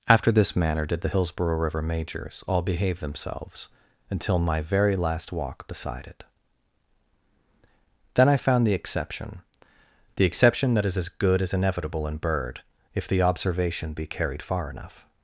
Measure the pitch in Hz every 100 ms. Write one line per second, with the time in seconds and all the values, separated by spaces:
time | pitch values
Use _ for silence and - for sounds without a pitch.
0 | - 117 - 107 101 - 80 78 76 82
1 | - 98 87 - 85 80 80 80 80 82
2 | 78 - - - - 92 87 85 95 87
3 | 73 73 - - - - - _ _ _
4 | _ 92 - 90 85 80 78 98 101 95
5 | 85 80 - 87 67 - - - 73 62
6 | - - - _ _ _ _ _ _ _
7 | _ _ _ _ _ _ _ _ _ _
8 | _ - 131 139 - 123 113 95 - 85
9 | 76 - 73 90 _ _ _ _ _ _
10 | _ - 92 - 123 - 131 113 101 90
11 | 87 _ 95 92 92 92 95 92 78 80
12 | 76 78 82 78 62 - _ _ _ 98
13 | - 92 90 90 95 85 87 - 80 78
14 | 80 - 78 67 - 90 73 64 - -
15 | _ _